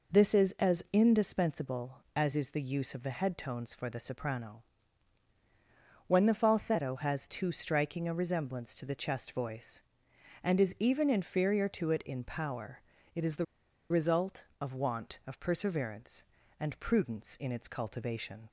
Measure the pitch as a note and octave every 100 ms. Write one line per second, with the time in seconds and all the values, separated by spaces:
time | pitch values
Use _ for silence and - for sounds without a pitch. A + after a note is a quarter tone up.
0 | _ G3+ G#3 G3+ F#3+ - G3 E3+ - G#3
1 | A#3 G#3+ G3+ - E3+ - C#3 B2 B2 C3
2 | _ - D3+ C#3+ C3+ D#3 C3 C#3 B2+ B2+
3 | C3 B2 F#3+ F3 - A#2+ A#2 - B2 A#2+
4 | - B2+ D3 B2+ A2 A2 _ _ _ _
5 | _ _ _ _ _ _ _ _ _ -
6 | _ F3+ G#3+ G#3+ A3 A3 - G#3 C3+ C3
7 | D3 C#3+ - - F3+ D#3+ - D3+ D3+ F3
8 | E3+ E3 F3 F3 C3+ B2+ A#2 - C3+ C#3
9 | - C3+ - - A#2 A2 - - _ _
10 | _ _ - - - F#3 F#3+ - A#3 C4+
11 | D4 A3 F3 F#3 F#3+ G#3 G3 - D#3+ D#3+
12 | C#3+ C3 B2 - D#3 B2 G#2 B2 _ _
13 | _ E3+ D#3+ D3+ E3+ _ _ _ _ E3+
14 | D#3 E3 F#3 - - _ C#3 C3 C3+ A#2
15 | - - - - - F3 G#3 E3 A#2 G#2+
16 | - - - _ _ _ D3+ - - A3+
17 | C3 A2 - - C3+ A#2+ - - A2 -
18 | A#2+ A2+ - G#2+ A2